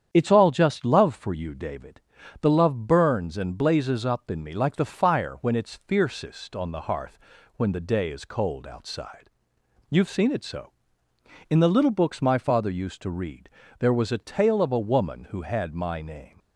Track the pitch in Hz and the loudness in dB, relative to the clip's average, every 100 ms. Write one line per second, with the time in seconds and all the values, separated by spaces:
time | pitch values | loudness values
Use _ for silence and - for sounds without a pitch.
0 | _ 175 - 208 185 143 160 - 120 160 | _ 2 6 6 6 4 0 0 2 4
1 | 202 - 107 82 82 67 78 69 - - | 4 0 -6 -6 -6 -8 -10 -10 -16 -20
2 | _ _ - - 156 151 165 127 110 170 | _ _ -20 -2 2 4 4 0 2 4
3 | 165 117 85 87 92 92 147 160 131 120 | 4 0 -4 -4 -4 0 2 2 0 -2
4 | 123 120 - 85 76 87 139 - 143 - | -2 -4 -4 -8 -6 -2 -2 -2 -6 0
5 | 180 151 78 - 120 117 107 - - 196 | 2 2 -4 -4 -2 -2 -4 -16 -4 0
6 | 160 - - - - 104 87 80 - 82 | 0 -4 -14 -14 -12 -8 -6 -6 -6 -6
7 | 65 _ - - _ - 110 90 85 110 | -6 _ -20 -20 _ -2 -2 -2 0 0
8 | 85 69 - - 98 67 - - - - | 0 -6 -10 -4 -4 -4 -12 -16 -12 -12
9 | - - _ _ _ _ _ _ _ 160 | -12 -18 _ _ _ _ _ _ _ 0
10 | 190 - 226 285 - 71 - _ _ _ | 2 0 0 -2 -8 -12 -14 _ _ _
11 | _ _ _ - _ 156 170 208 285 196 | _ _ _ -20 _ 4 4 4 2 2
12 | 165 - 131 127 - 120 104 90 92 - | 0 0 0 2 2 0 0 -4 -6 -6
13 | 98 87 87 67 - _ - _ 123 120 | -8 -6 -6 -10 -20 _ -20 _ 2 2
14 | 110 117 - - 214 220 160 123 104 131 | 0 -4 -6 0 2 2 0 0 2 2
15 | 90 62 - 98 82 113 85 82 87 82 | 0 -6 -10 -10 -6 -4 -4 -4 -4 -6
16 | 78 76 67 _ _ | -8 -14 -18 _ _